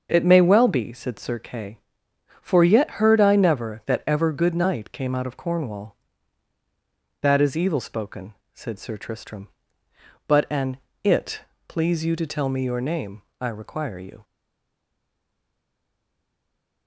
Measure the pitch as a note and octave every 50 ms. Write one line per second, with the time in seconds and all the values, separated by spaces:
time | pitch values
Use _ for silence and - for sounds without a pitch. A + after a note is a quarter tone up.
0 | _ - - E3+ C#3+ F3+ F3+ F#3 F3+ E3+ G3 A3+ B3+ A3 E3 C3+ G#2+ - A#2+ -
1 | - C3 A2 - - - A#2+ A2+ - - - A#2 G#2 G2+ A2+ _ _ _ _ _
2 | _ _ _ _ _ _ - _ _ - - F3 E3+ E3+ G3 B3 D4 - - -
3 | G#3+ A3 A3 G#3+ G#3 G3+ G3+ G#3 F#3+ F3 D3+ A#2+ A#2 A2 G#2+ A2 _ - C3 -
4 | _ - D3+ D3 E3 D#3+ D3+ C3 E3+ F3 E3 E3+ F3 F#3+ E3+ A#2 G#2 - - -
5 | C3+ B2+ B2+ B2+ B2+ C3 - - - F3 E3+ E3+ D3+ A2+ G#2+ G2+ G#2 G#2+ _ _
6 | _ _ _ _ _ _ _ _ _ _ _ _ _ _ _ _ _ _ _ _
7 | _ _ _ _ - C#3+ C#3 C#3 D3 C#3 C3+ D#3+ F3 F#3+ E3+ B2+ - - - A2+
8 | G#2+ G2+ - G2 F#2 G#2 - _ _ _ _ - - B2 G#2+ - - - A2 G2+
9 | - - A2+ - - - A2 G2 G2+ _ _ _ _ _ _ _ _ _ _ _
10 | _ - _ _ _ - D3+ D3 D3 - D3+ C#3 C3+ C3 B2+ - _ _ _ _
11 | _ G#3 E3+ - - - - - _ _ _ _ _ - - E3 D#3+ E3+ F3 D#3+
12 | D#3+ E3 E3 D#3 E3 D3+ - D3+ C#3 C3+ C3 C3 C3 B2+ B2 B2 B2 D3 E3+ D#3+
13 | A2+ G2 F#2+ G2 _ _ _ _ B2+ A#2+ A2 G#2 G#2+ - - D#3+ D3+ B2 F#2+ F2+
14 | F#2 - - G#2+ G#2+ _ _ _ _ _ _ _ _ _ _ _ _ _ _ _
15 | _ _ _ _ _ _ _ _ _ _ _ _ _ _ _ _ _ _ _ _
16 | _ _ _ _ _ _ _ _ _ _ _ _ _ _ _ _ _